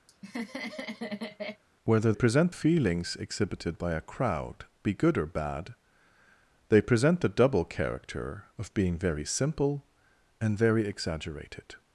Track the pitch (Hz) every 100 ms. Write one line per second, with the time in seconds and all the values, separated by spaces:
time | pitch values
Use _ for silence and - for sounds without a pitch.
0 | _ _ 202 247 220 262 226 - - 214
1 | 220 208 214 - 208 - _ _ - 110
2 | 113 104 120 127 175 - 151 170 107 85
3 | 85 - 101 - 98 - 87 78 87 80
4 | - - 123 80 62 - - _ 107 95
5 | 160 139 78 78 73 69 90 - _ _
6 | _ _ _ _ _ _ _ 107 - 117
7 | 143 175 107 101 131 107 82 - 67 62
8 | - - 62 95 - - 95 - 92 85
9 | 92 76 73 - 139 151 143 143 _ _
10 | _ _ _ _ 110 104 113 110 101 -
11 | - 80 85 73 73 - - - _